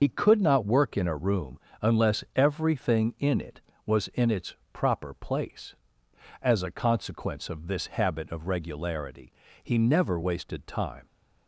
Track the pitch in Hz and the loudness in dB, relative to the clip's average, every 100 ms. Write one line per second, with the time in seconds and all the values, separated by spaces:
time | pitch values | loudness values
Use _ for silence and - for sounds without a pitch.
0 | 143 - - 220 175 135 101 127 143 - | 0 2 4 4 6 2 4 2 2 0
1 | 87 78 90 101 69 65 _ - 110 110 | -2 0 0 0 -2 -12 _ -2 2 4
2 | 110 110 - - 147 147 160 147 - 113 | 4 2 -2 2 2 2 0 0 2 2
3 | 110 - 139 120 - - _ _ - 107 | 2 0 0 0 -4 -14 _ _ 0 0
4 | - - 117 101 - - _ - 135 120 | 0 0 0 0 -4 -16 _ -2 -2 0
5 | 71 - - 139 139 - - - _ _ | -6 -12 -6 -4 -4 -10 -20 -20 _ _
6 | _ _ - - 127 110 90 - 120 117 | _ _ -20 -4 0 0 0 -2 0 0
7 | - - 98 76 - 85 82 95 - - | -2 -6 -6 -6 -8 -8 -4 -6 -4 0
8 | 98 80 78 82 82 90 85 73 85 80 | 0 0 -8 -8 -4 -4 -4 -6 -4 -4
9 | 69 67 62 _ _ - - 117 113 165 | -8 -12 -20 _ _ -20 -2 2 4 2
10 | 131 87 90 87 - 76 - - 82 62 | 2 0 -2 -4 -6 -10 -8 -6 -6 -6
11 | - _ _ _ | -20 _ _ _